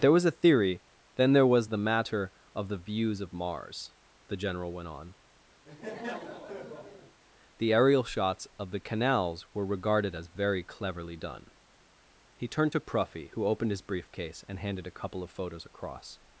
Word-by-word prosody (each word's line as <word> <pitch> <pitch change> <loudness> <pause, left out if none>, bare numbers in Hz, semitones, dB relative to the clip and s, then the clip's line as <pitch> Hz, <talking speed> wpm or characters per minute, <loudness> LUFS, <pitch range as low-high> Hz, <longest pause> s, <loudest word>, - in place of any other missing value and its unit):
"There 140 - +9
was 175 +2 +7
a 170 - +3
theory" 105 - +6 0.3
"Then 130 +1 +6
there 140 -1 +9
was 120 -3 +6
the 105 -1 -2
matter 110 -3 +1 0.2
of 100 -2 -4
the 105 - -3
views 105 +3 -2
of 95 -3 -8
Mars," 90 0 -7 0.3
the 100 - -4
general 90 -3 -4
went 85 -1 -9
on. 80 +4 -13 2.4
"The 110 0 +3
aerial 130 +2 +7
shots 95 -3 -1
of 100 -2 -7
the 100 - -4
'canals' 110 -6 0
were 100 -1 -2
regarded 100 0 +1
as 85 +1 -9
very 100 +1 0
cleverly 85 -3 -7
done." 80 - -11 0.9
He 120 - -5
turned 155 +4 +1
to - - 0
Pruffy, - - -3
who - - -1
opened 110 0 +1
his 95 -2 -3
briefcase 90 -3 -7
and 95 -1 -8
handed 95 -2 -5
a 90 - -12
couple 90 -1 -7
of 90 - -12
photos 90 -3 -8
across. - - -12
100 Hz, 165 wpm, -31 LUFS, 90-115 Hz, 2.4 s, There